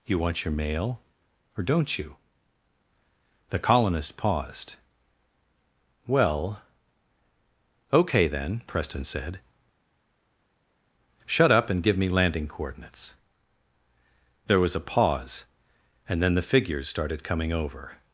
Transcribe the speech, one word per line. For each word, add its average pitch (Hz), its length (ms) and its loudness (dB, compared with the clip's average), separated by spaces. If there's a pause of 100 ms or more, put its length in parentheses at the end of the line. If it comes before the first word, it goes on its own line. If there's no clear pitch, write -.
"You 95 120 0
want 85 280 -2
your 78 80 -2
mail 78 480 -2 (540)
or 101 80 -6
don't 143 360 0
you?" 71 160 -12 (1300)
The - 100 -2
colonist 101 580 2
paused. 78 580 -4 (1300)
"Well" 101 560 0 (1300)
"Okay, 135 340 4
then," 73 380 -4
Preston - 380 -6
said. 78 380 -8 (1800)
"Shut 160 260 4
up 113 200 4
and 90 120 0
give 98 140 4
me 92 120 2
landing 87 380 2
coordinates!" - 680 -12 (1300)
There 98 120 6
was 87 160 2
a 82 100 -6
pause, 76 600 0 (600)
and 87 160 0
then 90 120 4
the 90 180 0
figures 85 360 0
started 76 360 -4
coming 82 280 -2
over. 76 440 -6 (160)